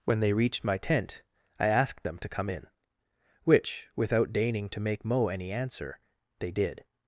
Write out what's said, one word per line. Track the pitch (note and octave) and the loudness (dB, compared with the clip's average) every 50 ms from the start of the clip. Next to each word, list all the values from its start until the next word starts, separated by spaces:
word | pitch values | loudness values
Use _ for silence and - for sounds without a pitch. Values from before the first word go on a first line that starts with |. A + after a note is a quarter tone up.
| _ | _
"When | - A#2 A2 | 2 2 4
they | A2 G#2 G2+ | 4 4 4
reached | G#2+ A#2 B2 - - - | 4 2 2 0 -2 -2
my | A2 F#2+ F#2+ | -2 -2 -2
tent, | - - E3 B2+ F#2 - - - _ _ _ _ _ _ _ - | 0 0 0 0 0 -2 -12 -18 _ _ _ _ _ _ _ 0
I | G#2+ | 2
asked | G#2+ G#2+ A#2+ C3+ - - - | 4 4 4 2 0 -4 -8
them | _ E2+ E2 E2+ | _ -8 -8 -6
to | - - | -10 -8
come | - - G2 G2+ | -6 -4 -4 -4
in; | F#2 D#2+ - - _ _ _ _ _ _ _ _ _ _ _ _ _ _ _ | -4 -6 -10 -16 _ _ _ _ _ _ _ _ _ _ _ _ _ _ _
which, | E3 D#3+ - - - - - - _ _ | 6 6 6 4 0 -12 -12 -14 _ _
without | - A2+ G#2 A2+ A2+ A#2 - A2 | -4 -2 2 2 2 2 2 0
deigning | G#2+ A2 A#2+ A#2 G#2 G2+ G2+ | 0 0 0 -2 -4 -4 -6
to | - G#2 | -6 -4
make | G#2 G#2+ G#2+ - - | -2 -2 -2 -2 -2
mo | A2 A#2+ C3 A#2 | -2 2 2 2
any | F#2 F#2+ F#2 F2+ F#2 | 0 0 -4 -6 -6
answer, | G2 A#2 C3 B2+ - - D2+ C2+ - _ _ _ _ _ _ _ _ _ | -4 -4 -4 -6 -6 -8 -8 -8 -10 _ _ _ _ _ _ _ _ _
they | - F2+ | -8 -4
did. | F#2+ G2+ G2 E2 C2+ - - _ _ _ _ | 0 0 0 0 -2 -8 -18 _ _ _ _